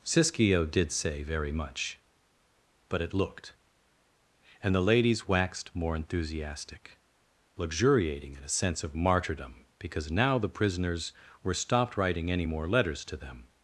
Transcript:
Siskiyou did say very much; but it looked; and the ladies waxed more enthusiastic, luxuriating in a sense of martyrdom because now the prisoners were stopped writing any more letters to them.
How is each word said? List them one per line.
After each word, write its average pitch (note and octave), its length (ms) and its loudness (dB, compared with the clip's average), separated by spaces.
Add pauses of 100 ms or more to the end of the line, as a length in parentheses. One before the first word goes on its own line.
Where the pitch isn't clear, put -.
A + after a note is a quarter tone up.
Siskiyou G#2 640 4
did E2+ 220 2
say D2 320 -4
very D2+ 280 -4
much; D2 480 -6 (880)
but F2 120 -2
it E2+ 120 -4
looked; - 400 -2 (1080)
and G2 100 2
the F#2 80 4
ladies A#2 460 4
waxed F#2 480 0
more E2 200 -2
enthusiastic, D#2 1000 -8 (600)
luxuriating D#2+ 760 2
in C2+ 100 -16
a C#2+ 60 -14
sense - 340 0
of D#2 120 -10
martyrdom E2+ 720 0 (120)
because D#2+ 340 -6
now B2+ 280 2
the G2+ 100 0
prisoners F2+ 640 -2 (300)
were F#2 100 0
stopped A#2+ 460 0
writing F2+ 340 0
any F2 160 0
more D#2+ 240 -2
letters F#2 360 0
to - 120 -10
them. B1+ 300 -16 (160)